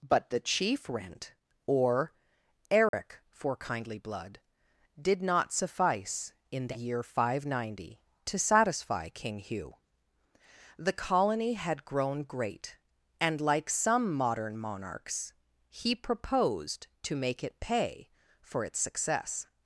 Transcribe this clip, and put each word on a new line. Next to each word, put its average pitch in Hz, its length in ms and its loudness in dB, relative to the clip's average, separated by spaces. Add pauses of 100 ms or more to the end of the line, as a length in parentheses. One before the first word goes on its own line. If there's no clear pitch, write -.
But 135 300 2
the 120 80 0
"chief - 500 -2
rent," 92 460 -8 (320)
or 131 460 4 (580)
"eric 208 480 2 (100)
for 135 260 -4
kindly 113 440 -6
blood," 98 400 -8 (600)
did 180 220 2
not 180 320 2
suffice 156 800 0 (160)
in 131 180 -4
the 120 100 -6
year 120 260 -2
five 127 400 2
hundred 143 120 -2
ninety 110 460 -6 (240)
to - 140 -4
satisfy 165 680 4
King 107 280 -6
Hugh. 98 380 -6 (1000)
The 180 180 -2
colony 214 600 2
had 165 320 -2
grown 139 380 -2
great, 127 540 -6 (420)
and, 160 200 2
like 151 300 2
some 226 420 2
modern 113 460 0
monarchs, 98 760 -8 (360)
he - 240 -2
proposed 175 960 -2 (160)
to - 120 -4
make 127 280 -2
it - 160 -8
pay 220 500 -2 (320)
for - 240 -4
its - 140 -6
success. - 680 -2 (200)